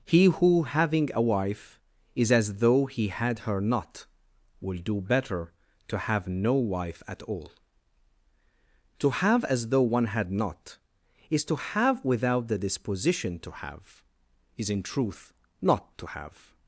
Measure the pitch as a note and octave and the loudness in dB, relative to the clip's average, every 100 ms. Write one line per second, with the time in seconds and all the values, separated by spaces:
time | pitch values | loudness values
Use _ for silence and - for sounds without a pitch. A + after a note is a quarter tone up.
0 | - E3+ F#3+ F3 F3+ F3 C#3 D3 D#3+ D#3 | 6 6 6 6 4 4 2 0 2 2
1 | C#3+ A2 A#2 G2+ G2 G#2 - - _ _ | 0 0 2 2 0 -4 -12 -20 _ _
2 | _ - A2+ A#2+ G#2 G2+ A#2 B2+ C#3 - | _ -2 4 4 2 2 4 4 2 -2
3 | G#2 - A#2 A#2 - G2 G#2 A#2+ - - | -2 0 -2 -2 -2 -2 0 0 -4 -18
4 | - _ _ _ _ _ G2 F2+ F2+ G#2 | -20 _ _ _ _ _ -6 -6 -4 -4
5 | F#2+ B2+ C3 F2+ E2+ _ _ _ - G2+ | 0 -2 0 -6 -6 _ _ _ -8 -6
6 | - G#2+ F#2+ F#2 G#2+ C3+ A2+ F#2 F2 - | -2 -2 -2 -2 0 0 0 -4 -6 -10
7 | - F#2+ F2 F#2+ E2+ _ _ _ _ _ | -14 -12 -8 -8 -10 _ _ _ _ _
8 | _ _ _ _ _ _ _ _ _ _ | _ _ _ _ _ _ _ _ _ _
9 | C#3 - F#3+ A#3+ - B2+ A#2 C3+ B2 A#2+ | -2 2 2 2 0 -2 2 2 2 2
10 | A#2 A2 F#2 G2 G#2 - - - _ _ | 0 -2 -2 -2 -2 -6 -18 -20 _ _
11 | _ _ _ D#3 - D3+ - G#3 B3+ C4 | _ _ _ -2 -2 -6 -4 0 0 0
12 | C3 A#2+ B2 B2 A2+ G#2+ F#2+ - - F#2+ | 0 0 2 0 0 -2 -2 -4 -4 -2
13 | C3 F3 F#2+ F2 - - D2 D2+ - - | 0 0 -4 -6 -12 -12 -12 -12 -20 -20
14 | _ _ _ _ _ - G#2 G2+ F2 - | _ _ _ _ _ -8 -4 -4 -4 -4
15 | A2+ - - _ _ _ F#3 C#3+ - - | -4 -6 -20 _ _ _ 0 0 -2 -16
16 | - D#2 D2+ - - _ | -12 -12 -14 -18 -20 _